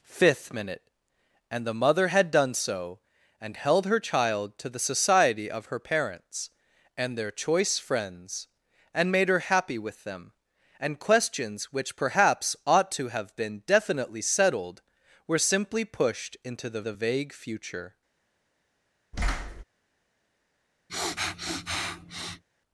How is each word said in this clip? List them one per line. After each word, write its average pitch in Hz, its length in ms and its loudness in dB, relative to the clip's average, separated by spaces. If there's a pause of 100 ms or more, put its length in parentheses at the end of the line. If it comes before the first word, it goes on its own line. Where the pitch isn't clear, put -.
Fifth - 480 4
minute 101 380 -8 (600)
And 117 160 -6
the 113 80 -2
mother 151 340 4
had 180 240 2
done 143 220 4
so, 92 460 -4 (400)
and 107 180 -10
held 175 280 4
her 214 140 2
child 107 600 0
to 135 100 -8
the 120 100 -10
society 131 720 4
of 110 180 -8
her 123 120 -6
parents, 123 720 -4 (480)
and 127 200 -2
their 107 140 -4
choice - 460 2
friends, 92 720 -4 (460)
and 175 180 2
made 185 180 4
her 185 100 4
happy 170 400 0
with 104 240 -8
them. 95 300 -10 (460)
And 147 200 -6
questions 143 760 0
which 135 240 -6
perhaps 151 580 2 (100)
ought 185 280 4
to 127 160 -4
have 110 260 -6
been 107 320 -6
definitely 147 540 2
settled, 104 600 0 (460)
were 160 120 0
simply 208 460 0
pushed - 580 -2
into 123 260 -8
the 110 120 -6
the 107 120 -6
vague 123 400 -2
future. 92 640 -12 (4000)